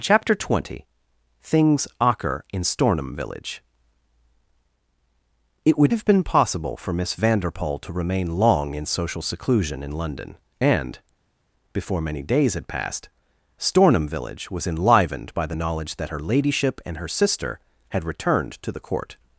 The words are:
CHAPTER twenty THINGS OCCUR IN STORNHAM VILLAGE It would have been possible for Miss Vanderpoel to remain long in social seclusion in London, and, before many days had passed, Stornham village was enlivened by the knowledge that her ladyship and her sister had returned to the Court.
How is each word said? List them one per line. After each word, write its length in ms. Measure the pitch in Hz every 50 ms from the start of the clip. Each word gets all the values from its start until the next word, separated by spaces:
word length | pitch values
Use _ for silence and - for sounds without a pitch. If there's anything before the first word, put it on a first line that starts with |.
| -
CHAPTER 300 | - 202 220 - - 214
twenty 540 | - - - - 82 - - - - - _ _ _ _ _ _ _ _ _ _ _ _
THINGS 440 | - 160 160 156 156 151 139 - - _ _
OCCUR 440 | 123 123 117 - - 76 65 73 - _
IN 120 | - 95 87
STORNHAM 520 | - - - 139 117 92 78 69 64 65
VILLAGE 460 | 78 67 52 50 50 - - - - _ _ _ _ _ _ _ _ _ _ _ _ _ _ _ _ _ _ _ _ _ _ _ _ _ _ _ _ _ _ _ _ _ _ _ _ _ _ _ _ _
It 140 | 156 151
would 160 | - 151 -
have 140 | 233 214 -
been 200 | - 202 190 170
possible 520 | - - 151 127 - - 87 78 67 58
for 160 | - - 101
Miss 220 | 87 85 90 - -
Vanderpoel 640 | - 107 113 113 107 90 87 - - 90 76 71 71
to 100 | - -
remain 440 | 85 90 85 87 95 95 92 85 82
long 380 | 90 110 117 98 76 73 71 71
in 100 | 73 76
social 360 | - - - 87 85 - 82
seclusion 640 | - - - - - - 127 110 87 73 73 65 71
in 80 | 71
London, 460 | 73 78 82 78 71 64 50 50 - - _ _ _ _
and, 380 | 127 143 123 78 65 62 - - _ _ _ _ _ _ _ _ _ _ _ _ _ _ _
before 280 | 98 - - 98 85
many 200 | 80 78 76 71
days 320 | 69 80 117 147 147 117 -
had 160 | 85 - -
passed, 400 | - 64 50 50 - - - - _ _ _ _ _ _ _ _ _ _
Stornham 480 | - - - 185 196 175 120 85 78
village 420 | 73 80 73 62 53 53 - - -
was 160 | 95 87 -
enlivened 680 | 92 80 80 90 113 120 107 90 73 71 62 57 58 -
by 120 | 85 80
the 120 | 78 82
knowledge 400 | 80 82 82 82 80 78 76 -
that 160 | - 80 -
her 80 | 78 73
ladyship 640 | 76 85 113 143 139 143 139 - - 131 - - -
and 140 | - 82 78
her 80 | 87
sister 520 | 78 - - 202 - - - - 62 55 - _ _ _ _ _ _
had 140 | - 95 80
returned 580 | 82 80 - - 180 156 98 69 55 - -
to 100 | - -
the 140 | - - -
Court. 320 | - - - - - - _ _ _ _